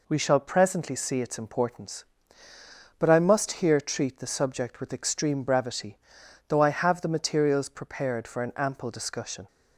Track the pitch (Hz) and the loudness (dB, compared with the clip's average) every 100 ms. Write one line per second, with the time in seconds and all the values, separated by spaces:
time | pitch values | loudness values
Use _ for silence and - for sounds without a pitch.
0 | _ 151 - 139 - 185 185 180 - 127 | _ -2 4 2 4 4 4 2 -6 -8
1 | - 131 120 - 110 - 120 - 101 - | -4 -4 -4 -8 -6 -2 -2 -4 -16 -16
2 | - _ _ - - - - - - _ | -18 _ _ -20 -20 -20 -20 -20 -20 _
3 | 160 160 175 214 - - 175 147 - - | 6 6 6 4 2 -2 2 2 2 -4
4 | 135 - 131 - 135 127 120 - 127 127 | -4 -4 -10 -2 -2 -2 -8 -8 -10 -6
5 | - - 156 139 131 127 123 - 104 - | -6 -2 -2 -2 2 0 0 -8 -10 -16
6 | _ - - - _ 151 147 143 175 175 | _ -20 -20 -20 _ 4 4 4 0 0
7 | 170 160 - 156 147 139 135 - - - | -2 -2 0 2 2 2 -2 -12 -14 -6
8 | 139 117 110 123 120 - 139 135 120 110 | -4 -4 -6 -6 -6 -4 -4 -4 -10 -8
9 | - - 110 - 113 _ _ | -8 -8 -10 -14 -16 _ _